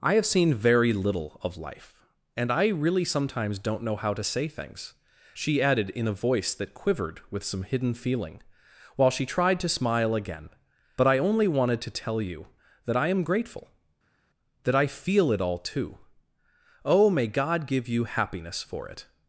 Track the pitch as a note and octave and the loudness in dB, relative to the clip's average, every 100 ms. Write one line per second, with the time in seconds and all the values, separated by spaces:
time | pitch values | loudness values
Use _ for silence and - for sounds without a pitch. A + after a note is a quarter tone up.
0 | C#3+ G#3+ G#3 F#3 E3+ A#2+ A#2 A#2+ A#2 G#2 | 2 2 4 4 4 4 4 6 4 2
1 | G2 F#2+ D2+ - F#2 F2 D2+ - - _ | 0 -2 -6 -6 -8 -6 -12 -14 -20 _
2 | _ _ _ - A#2+ B2+ G#3 F3 D#3 F#3 | _ _ _ -6 -2 2 2 2 0 0
3 | E3+ D3 C#3 B2 G#2 G2+ G#2+ G#2+ A2+ G#2+ | 0 -2 -2 -2 -2 -2 -4 -4 -4 -2
4 | G#2+ G#2 G2+ B2 D3+ - C#2 - - _ | -2 -2 -2 -4 -4 -8 -14 -14 -18 _
5 | _ _ _ - - D3 C#3 B2+ G2 - | _ _ _ -6 -2 2 2 2 0 -2
6 | A2+ G2+ A#2+ B2 - - G2+ - - F3 | -4 0 0 0 0 -6 -8 -4 -2 0
7 | D#2+ - - G2+ - F#2+ F#2 B2+ B2 A#2 | -4 -8 -10 -6 -4 -6 -4 -2 -2 -2
8 | B2 B2+ E2 D#2 - _ _ - - - | -2 -2 -4 -12 -20 _ _ -20 -14 2
9 | C3 - C3+ - F3+ F#3 E3+ - B2 A#2 | 2 4 -2 0 2 2 0 0 0 2
10 | A2+ A2 G2+ D#2 D#2 _ _ _ _ - | 2 0 -4 -12 -14 _ _ _ _ 2
11 | C3 C3 F3 A3 G#3+ C#3 B2 A#2 A2+ - | 4 4 2 2 2 4 2 0 -4 -8
12 | - A2+ G2 D#2 - _ _ _ - A#2+ | -4 -2 -4 -6 -14 _ _ _ -2 0
13 | D#3 F#3+ D#3+ G3+ A#3 - - _ _ _ | 2 0 0 -2 -2 -12 -16 _ _ _
14 | _ _ _ _ _ _ - C3 C#3+ - | _ _ _ _ _ _ 0 0 0 -4
15 | - G3+ D#3 G2+ F2+ F2 - C#3+ E2 - | 0 2 4 2 0 -2 -4 -6 -6 -10
16 | - _ _ _ _ _ _ _ - F3+ | -20 _ _ _ _ _ _ _ 2 6
17 | G#3 E3 A2+ C3+ C#3+ E3+ C#3+ C3 A#2+ A#2 | 6 4 0 0 0 -2 0 -2 0 -2
18 | A2+ - G#2 F2+ E2 - - E2+ G1+ - | 0 -2 -2 -4 -8 -10 -8 -10 -10 -14
19 | - _ | -18 _